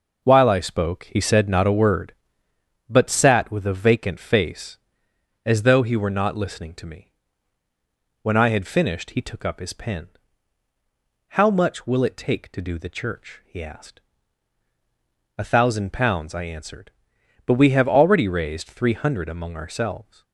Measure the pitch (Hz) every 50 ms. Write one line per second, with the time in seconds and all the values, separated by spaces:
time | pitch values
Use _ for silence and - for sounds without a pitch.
0 | _ _ _ _ _ 123 131 135 131 117 101 92 - - _ 101 85 80 87 _
1 | - - - 104 - - 113 107 101 101 95 90 98 101 104 104 110 107 95 87
2 | - - _ _ _ _ _ _ _ _ _ _ _ _ _ _ _ - 110 127
3 | 123 - - - - 139 123 110 - - 110 104 95 101 95 92 98 113 120 113
4 | - 101 82 - - - - 107 85 - - - - - - _ _ _ _ _
5 | _ _ _ _ _ _ _ _ _ 113 117 107 104 127 131 131 123 113 120 110
6 | 101 101 98 98 98 104 - 104 101 92 - - 82 80 82 - - 82 78 87
7 | _ _ _ _ _ _ _ _ _ _ _ _ _ _ _ _ _ _ _ _
8 | _ _ _ _ _ 110 107 110 117 117 113 104 95 - - 175 170 107 85 -
9 | - - - - - - - - - 95 - - 92 - - - - 117 101 82
10 | 80 - _ _ _ _ _ _ _ _ _ _ _ _ _ _ _ _ _ _
11 | _ _ _ _ _ _ - - 202 220 202 180 180 156 - - - 117 123 127
12 | 127 110 - - - - 104 92 - - - 101 90 87 87 82 - 90 _ -
13 | - 120 101 _ _ - - - _ _ - 90 80 76 76 - - - _ _
14 | _ _ _ _ _ _ _ _ _ _ _ _ _ _ _ _ _ _ _ _
15 | _ _ _ _ _ _ _ - 104 - - 120 120 123 110 107 101 95 - -
16 | 127 120 98 82 78 80 - 87 87 82 82 78 - - - - - _ _ _
17 | _ _ _ _ _ _ _ _ _ - 123 123 143 139 131 135 127 - 98 135
18 | 151 175 208 - 113 95 87 87 80 76 78 80 - - - - 123 120 110 -
19 | - 151 143 92 80 80 82 85 82 85 82 80 80 - - - 117 104 90 95
20 | - _ _ _ _ _